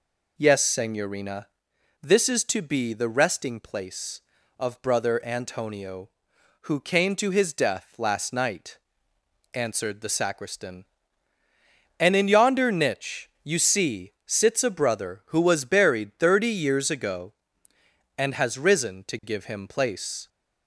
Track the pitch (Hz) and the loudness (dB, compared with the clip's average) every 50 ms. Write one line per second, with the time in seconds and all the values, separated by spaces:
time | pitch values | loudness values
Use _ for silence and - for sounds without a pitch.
0 | _ _ _ _ _ _ _ _ 147 147 143 131 - - - - 117 113 110 104 | _ _ _ _ _ _ _ _ 6 6 6 6 4 -2 -2 -2 -4 -4 -4 -6
1 | 104 98 101 101 101 98 98 101 104 _ _ _ _ _ _ _ _ _ _ _ | -6 -6 -6 -8 -8 -8 -8 -10 -12 _ _ _ _ _ _ _ _ _ _ _
2 | - 139 185 233 - - 247 226 - - - 220 170 139 - 135 120 117 110 107 | 2 2 4 4 4 0 0 -2 -2 -2 -4 -4 -2 -2 -2 -2 -2 -2 -2 -4
3 | 120 117 110 131 156 180 - - - 135 120 107 - - - 104 95 95 - - | -4 -2 2 2 2 2 2 -4 -6 -8 -8 -10 -12 -8 -8 -8 -8 -8 -12 -12
4 | - - - - _ _ _ _ _ _ _ - 131 123 117 _ - 131 123 117 | -12 -12 -12 -14 _ _ _ _ _ _ _ -6 -6 -6 -6 _ 0 0 0 2
5 | 110 120 117 120 - 120 117 123 123 - - 123 113 110 104 101 98 95 95 92 | 2 0 0 0 -2 -4 -6 -6 -6 -6 -8 -8 -8 -8 -8 -10 -10 -10 -10 -12
6 | 95 _ _ _ _ _ _ _ _ _ _ _ - - 160 139 _ - 185 170 | -14 _ _ _ _ _ _ _ _ _ _ _ -6 -4 -4 -4 _ 0 0 2
7 | 180 196 202 190 214 202 180 202 202 165 - - 131 107 95 95 - _ _ - | 2 2 0 -2 -2 0 0 0 0 0 0 0 0 0 0 -4 -10 _ _ -4
8 | 113 107 101 98 - - - 123 127 120 98 80 _ - - _ _ _ _ _ | -2 -2 -2 -2 -4 -6 -4 -4 -4 -4 -6 -10 _ -20 -20 _ _ _ _ _
9 | _ _ _ _ _ _ _ _ _ _ - 127 120 113 107 - 117 107 101 107 | _ _ _ _ _ _ _ _ _ _ -6 -6 -6 -4 -4 -4 -4 -6 -6 -8
10 | 110 104 - - 117 98 98 - 101 - - - - 95 90 90 92 _ _ _ | -6 -4 -2 -2 -2 -4 -4 -8 -10 -12 -12 -12 -12 -14 -14 -16 -20 _ _ _
11 | _ _ _ _ _ _ _ _ _ _ _ _ _ _ _ _ _ _ _ _ | _ _ _ _ _ _ _ _ _ _ _ _ _ _ _ _ _ _ _ _
12 | 165 180 196 196 202 196 202 208 233 262 269 262 254 247 202 170 151 127 101 _ | 2 4 4 4 4 6 6 6 6 6 4 2 0 0 2 2 0 0 0 _
13 | - - - - - _ _ _ _ 143 160 165 - - - 202 185 143 110 92 | -10 -12 -12 -12 -14 _ _ _ _ -4 -2 2 2 2 4 2 2 0 -2 -6
14 | 90 95 _ _ _ - - - 208 226 - - - 247 185 160 147 123 110 101 | -10 -16 _ _ _ -4 0 2 2 4 2 2 0 0 0 2 2 2 2 0
15 | 101 90 92 - _ _ - 160 170 180 175 151 135 120 185 202 202 165 123 110 | -4 -8 -8 -12 _ _ 2 4 6 6 4 4 2 2 4 6 6 6 4 2
16 | 107 104 _ _ 165 170 190 208 226 240 220 190 151 139 135 139 139 - 160 127 | -4 -6 _ _ 4 4 4 4 2 0 -2 0 0 0 0 0 0 -2 -2 -2
17 | 117 101 92 90 90 104 _ _ _ _ _ _ _ _ _ _ _ _ _ _ | -4 -4 -4 -6 -8 -14 _ _ _ _ _ _ _ _ _ _ _ _ _ _
18 | _ _ _ - 135 139 127 - 143 120 - 131 143 190 202 160 123 101 92 95 | _ _ _ -4 -4 -4 0 -2 -2 -2 -2 0 2 2 2 2 0 -6 -8 -10
19 | 98 - - 113 - 110 110 101 - - 110 101 98 98 - - 135 120 92 - | -12 -12 -12 -10 -6 -6 -6 -6 -6 -8 -10 -10 -10 -8 -2 -2 -2 -2 -2 -8
20 | - - - - - _ _ _ _ _ _ _ _ | -10 -10 -10 -12 -14 _ _ _ _ _ _ _ _